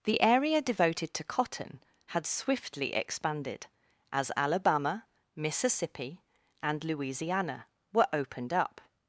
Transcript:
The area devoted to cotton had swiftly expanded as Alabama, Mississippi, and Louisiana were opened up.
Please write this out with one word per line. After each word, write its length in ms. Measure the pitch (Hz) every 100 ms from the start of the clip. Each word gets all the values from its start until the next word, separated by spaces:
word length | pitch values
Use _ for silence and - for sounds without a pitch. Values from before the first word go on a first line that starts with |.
The 180 | - 214
area 400 | 220 254 302 311
devoted 520 | 262 214 170 165 165
to 100 | -
cotton 560 | 160 - 247 - - - _ _ -
had 180 | -
swiftly 680 | - - - 262 - 143 135
expanded 720 | - - - 160 151 135 101 - _ _ _ _
as 200 | 139 135 -
Alabama, 680 | 143 180 185 151 143 208 _ _ _ -
Mississippi, 840 | 156 - 254 - 165 - 131 175 _ _ _ _
and 220 | 151 151
Louisiana 840 | 160 151 135 131 160 190 175 123 - _ _
were 160 | 220 -
opened 420 | 151 135 - 123
up. 260 | 175 - - - _